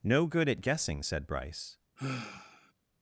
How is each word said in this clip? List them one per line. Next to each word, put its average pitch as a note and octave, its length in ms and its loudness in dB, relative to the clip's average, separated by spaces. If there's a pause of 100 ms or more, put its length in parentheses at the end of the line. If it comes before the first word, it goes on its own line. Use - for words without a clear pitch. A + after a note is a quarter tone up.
"No C3+ 220 6
good E3 240 2
at A#2 120 0
guessing," F#2+ 420 0
said C#2+ 260 -4
Bryce. C#2+ 520 -6 (1200)